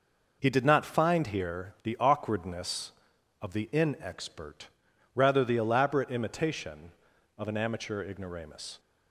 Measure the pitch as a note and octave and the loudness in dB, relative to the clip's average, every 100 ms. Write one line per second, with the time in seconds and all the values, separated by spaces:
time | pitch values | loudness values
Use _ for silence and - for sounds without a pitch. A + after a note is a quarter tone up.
0 | _ _ _ _ C#3 C3 C3+ D3 - - | _ _ _ _ 2 4 6 4 4 2
1 | D#3+ F3 A#2+ G2 F2 F2 F#2 - A2+ A2+ | 4 2 2 -2 -2 -4 -10 -8 -6 2
2 | B2+ C#3+ - G#2 F2+ F2 F2+ - - _ | 4 4 2 -2 -2 -8 -6 -8 -10 _
3 | _ _ _ _ G2+ G#2+ A2 D3+ D#3+ - | _ _ _ _ -6 -4 -2 0 0 0
4 | F#2 F2 - - D2+ - - _ _ _ | -10 -12 -14 -12 -14 -14 -20 _ _ _
5 | _ B2 C3+ C3+ A#2+ A#2+ A2 A#2 C#3 C#3+ | _ 4 4 4 4 2 4 4 4 2
6 | B2+ A#2+ A2 - D#3+ - - D2+ E2+ _ | 0 -4 -4 -2 -4 -2 -10 -14 -18 _
7 | _ _ _ - G#2+ G#2+ A2+ A2+ - G#2 | _ _ _ -8 -4 -2 -2 -4 -6 -6
8 | F#2 F#2+ F#2 F2 D#2 - - - _ _ | -6 -8 -8 -10 -12 -14 -16 -16 _ _
9 | _ | _